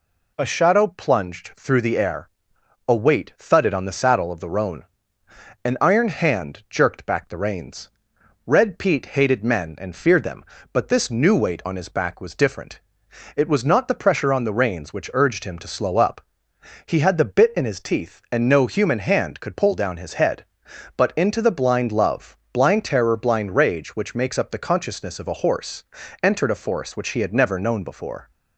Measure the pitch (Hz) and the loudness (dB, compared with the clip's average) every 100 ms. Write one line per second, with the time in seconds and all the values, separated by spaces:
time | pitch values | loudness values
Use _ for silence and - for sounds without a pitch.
0 | _ _ _ - 135 - 170 190 208 - | _ _ _ -6 -4 2 4 4 2 -2
1 | - 120 90 - - - - 127 113 107 | 2 2 2 -10 -18 -14 0 0 2 0
2 | 95 76 - _ _ _ _ _ - 117 | 0 -4 -12 _ _ _ _ _ 0 2
3 | 123 131 - _ - 165 117 95 95 - | 4 2 -2 _ 2 4 4 -2 -6 -2
4 | 127 117 87 85 85 98 104 78 _ _ | 2 2 0 -6 -4 -2 -2 -6 _ _
5 | _ _ _ - - - 123 131 156 214 | _ _ _ -20 -20 -6 -4 2 4 4
6 | 240 147 165 104 73 - _ - 135 - | 0 0 0 0 -4 -12 _ 2 2 2
7 | - 87 - 85 104 92 64 - - _ | -4 -4 -4 -6 -4 -4 -10 -16 -20 _
8 | _ _ _ _ - 151 220 175 196 143 | _ _ _ _ 2 4 4 0 0 0
9 | - 139 139 120 110 110 80 76 92 87 | 0 0 2 2 2 0 -2 -10 -12 -2
10 | 165 175 98 65 - - - 127 - 254 | 2 2 0 -10 -18 -20 -4 -4 0 -2
11 | - 120 156 196 101 87 92 92 90 - | 0 0 2 4 0 -2 -6 -8 -6 -4
12 | 87 - 90 - 139 - - - _ _ | -6 -6 -14 0 0 0 -16 -20 _ _
13 | _ - - - 151 139 131 208 254 - | _ -20 -10 -4 0 0 2 0 0 0
14 | 202 165 139 135 113 104 127 87 71 101 | 2 2 0 0 0 0 0 -2 -8 -10
15 | - 127 139 107 101 87 - - 101 95 | -6 0 0 0 -10 -10 -12 -6 -2 2
16 | 107 - _ _ _ _ - - - 160 | 0 -2 _ _ _ _ -20 -20 -2 2
17 | 170 165 120 - 226 233 123 95 _ 147 | 2 2 2 4 4 4 -4 -6 _ -4
18 | 82 - _ 120 120 143 127 - 196 113 | -4 -16 _ -2 4 4 4 0 0 0
19 | 95 185 82 69 107 - 202 92 98 85 | 0 0 -2 -8 -12 0 0 0 -4 -6
20 | 87 - 139 62 - _ _ - - - | -10 0 0 0 -14 _ _ -20 -14 0
21 | 127 - 190 226 220 165 127 123 120 107 | 0 2 0 2 0 2 0 2 0 0
22 | 95 62 - _ _ 120 143 214 - 135 | 0 -2 -10 _ _ 2 2 2 0 0
23 | 117 113 120 110 104 101 143 85 - - | 2 0 0 0 0 2 2 0 -8 -8
24 | 101 120 131 - 113 107 - 175 147 - | -6 -4 -4 -4 -4 -8 -2 -2 -2 -10
25 | 92 - 90 82 175 95 - - _ - | -10 -8 -8 -2 0 0 -4 -16 _ -20
26 | - - 190 208 127 101 - 87 - - | -20 -2 -2 0 -2 -2 -4 -6 -6 -10
27 | - 127 98 113 123 95 107 110 82 - | -6 -4 -2 0 0 0 -2 -2 -6 -10
28 | 78 50 - _ _ | -10 -10 -14 _ _